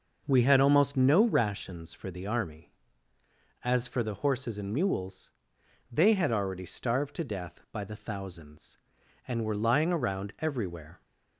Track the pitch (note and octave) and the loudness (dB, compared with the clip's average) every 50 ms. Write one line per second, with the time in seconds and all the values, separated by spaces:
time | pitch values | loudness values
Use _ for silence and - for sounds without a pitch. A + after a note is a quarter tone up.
0 | _ _ _ _ _ - C3+ B2+ A#2+ C3+ C#3 C3 C#3 C#3 C#3+ C#3+ C#3+ C3 - C3 | _ _ _ _ _ 2 4 4 6 6 6 6 6 6 6 6 4 4 2 4
1 | B2+ C3 D3 F3+ A#3 A3+ E3+ C3+ A2+ G#2 G2 - - - F2+ E2+ E2 - - - | 4 6 6 6 4 4 4 2 2 2 -2 -6 -8 -8 -8 -8 -10 -12 -12 -8
2 | - F#2+ F2 F2+ F#2 G2+ A2+ A#2+ G#2 D#2+ D2+ D#2 D#2+ _ _ _ _ _ _ _ | -8 -8 -6 -4 -4 -2 0 0 -2 -2 -6 -14 -18 _ _ _ _ _ _ _
3 | _ _ _ _ _ _ _ _ _ _ _ _ - B2 B2+ B2 A#2 - - C3 | _ _ _ _ _ _ _ _ _ _ _ _ -2 0 0 0 0 0 -2 -2
4 | A2 G#2+ G2+ - - C#3+ C3+ B2+ - B2 G2+ G#2 G2 G2 G#2+ C3+ F#3 G3+ C#3 G2 | -2 -2 -4 0 0 0 0 0 -2 -6 -4 -4 -4 -2 0 0 0 0 0 -2
5 | F#2 F#2+ - - - - _ _ _ _ _ _ _ _ _ _ _ _ A#2+ C#3 | -4 -6 -10 -14 -16 -18 _ _ _ _ _ _ _ _ _ _ _ _ 0 2
6 | F3 G#3+ A3 F#3 F3+ C3 A#2 G#2 G2+ F#2+ F#2 F2 F#2 - - - - B2 A#2+ C3+ | 4 4 4 2 2 2 2 0 0 -2 -4 -4 -6 -8 -8 -4 -2 0 0 0
7 | C#3+ C3+ - - D#3 A#2 G#2 F#2 F2+ F2+ _ - _ _ - A2 G2+ F#2+ G#2+ - | -2 -4 -4 -6 -4 -4 -4 -6 -6 -8 _ -16 _ _ -8 -8 -6 -6 -8 -10
8 | - - G#2 G2 G2 F#2+ F#2 F2 D2+ D2 D2+ D2+ - - - _ _ _ _ _ | -6 -6 -6 -4 -4 -6 -8 -10 -12 -14 -16 -16 -16 -18 -18 _ _ _ _ _
9 | _ _ _ _ _ - B2 A#2 A2+ G#2+ G#2 G#2 A2 A2+ B2 D3 D#3+ F3 F3+ D#3 | _ _ _ _ _ -4 -4 -2 -2 -2 -2 0 2 2 2 2 2 0 0 0
10 | B2+ G2+ F#2+ F#2+ G2 G2+ - - D#3 D#3+ C#3+ B2+ G#2 F2+ E2+ E2 D2+ D#2+ E2+ _ | 0 -2 -2 -2 -6 -8 -6 -4 -4 -2 -2 -2 -4 -4 -4 -8 -12 -14 -18 _
11 | _ _ _ _ _ _ _ | _ _ _ _ _ _ _